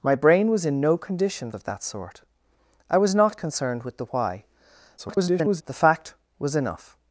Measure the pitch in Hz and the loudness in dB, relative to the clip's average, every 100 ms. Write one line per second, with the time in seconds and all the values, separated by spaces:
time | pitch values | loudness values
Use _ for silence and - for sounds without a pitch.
0 | 135 139 151 180 220 214 165 139 147 170 | 0 4 6 6 4 0 0 0 2 0
1 | - 180 196 - 120 107 - 101 - 104 | -2 -4 -4 -4 -10 -10 -10 -10 -10 -10
2 | 90 - _ _ _ _ _ _ _ 185 | -12 -16 _ _ _ _ _ _ _ 2
3 | 202 202 214 208 160 - 127 120 123 - | 4 4 2 2 -8 -4 -4 -4 -8 -10
4 | 120 127 107 95 _ _ _ - - - | -6 -2 -2 -4 _ _ _ -20 -20 -16
5 | 202 196 180 180 160 180 - 131 160 160 | -4 -2 0 0 0 -2 -6 2 2 2
6 | - _ _ _ 139 147 123 82 - _ | -6 _ _ _ -4 -2 -2 -6 -14 _
7 | _ | _